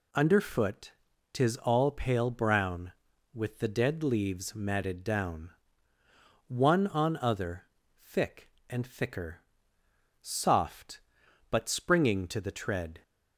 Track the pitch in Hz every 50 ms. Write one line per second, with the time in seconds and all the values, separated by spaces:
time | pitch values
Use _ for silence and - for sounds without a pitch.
0 | _ _ _ 143 147 160 190 208 - - - 127 107 95 101 _ - - _ _
1 | _ _ _ _ _ _ - - 131 117 117 - - 123 120 120 135 147 143 -
2 | - 127 127 117 120 127 120 - 113 110 107 104 95 92 90 87 90 90 - _
3 | _ _ _ _ _ _ - 113 110 107 - - 117 110 101 117 117 139 156 165
4 | 156 143 120 107 101 98 95 90 98 - - 110 101 101 101 101 92 95 90 90
5 | 92 110 107 104 95 87 85 80 80 87 - _ _ _ _ _ _ _ _ _
6 | _ _ _ _ _ _ _ _ _ _ 131 120 131 147 170 190 196 196 - 151
7 | 156 160 160 151 127 120 110 98 92 85 87 90 _ _ _ _ _ _ _ _
8 | _ - - 202 139 - _ - - _ _ _ _ - 127 123 123 - - -
9 | 131 - - 95 87 80 85 - _ _ _ _ _ _ _ _ _ _ _ _
10 | _ _ _ _ _ - - - - - 131 101 82 - - - - - - -
11 | _ _ _ _ _ _ _ _ _ _ - 113 - - - - _ - 175 175
12 | 156 120 101 95 92 85 - 107 90 98 - - - - 104 90 85 80 80 -
13 | _ _ _ _ _ _ _